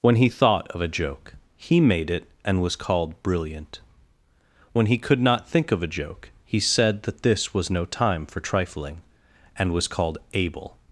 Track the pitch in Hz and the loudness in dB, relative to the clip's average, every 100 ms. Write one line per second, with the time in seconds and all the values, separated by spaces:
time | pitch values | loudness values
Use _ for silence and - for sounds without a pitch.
0 | 120 120 127 - 123 95 - 85 85 - | 6 6 4 4 2 4 -4 -4 -4 -2
1 | 76 69 - - _ _ - 170 143 87 | -4 -6 -16 -20 _ _ 2 4 6 4
2 | 80 87 - _ - 92 87 - - 90 | 0 -6 -8 _ -2 0 0 -4 -2 0
3 | 82 80 98 90 78 78 78 - - _ | -2 -6 -4 -2 -4 -10 -14 -18 -20 _
4 | _ _ _ _ _ _ _ 117 107 117 | _ _ _ _ _ _ _ 0 2 0
5 | - 135 127 120 - 123 - 92 82 78 | 2 2 2 0 0 -2 0 -2 -2 -6
6 | 73 - - _ _ 107 - - 110 104 | -10 -12 -20 _ _ -2 0 2 2 0
7 | - - 123 104 - 101 87 90 87 - | -8 -2 0 0 0 -4 -2 -2 -4 -2
8 | 120 85 76 - - 98 90 - 71 85 | -2 -2 -6 -10 -4 -4 -2 -8 -10 -12
9 | _ _ _ _ _ - 95 85 - - | _ _ _ _ _ -4 0 0 -2 -2
10 | 82 80 _ 98 90 82 - _ _ | -4 -4 _ -4 -4 -6 -16 _ _